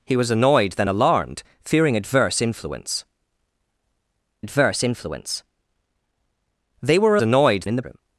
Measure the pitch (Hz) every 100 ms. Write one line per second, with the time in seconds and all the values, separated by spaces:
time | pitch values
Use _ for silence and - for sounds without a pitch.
0 | _ 127 120 113 131 143 101 - 101 98
1 | 143 139 65 67 - _ - 156 160 110
2 | 98 131 101 - 117 110 76 62 - -
3 | - _ _ _ _ _ _ _ _ _
4 | _ _ _ _ 104 139 123 - 123 120
5 | 82 69 - - _ _ _ _ _ _
6 | _ _ _ _ _ _ _ _ 120 170
7 | 214 208 113 127 143 101 95 123 131 -
8 | _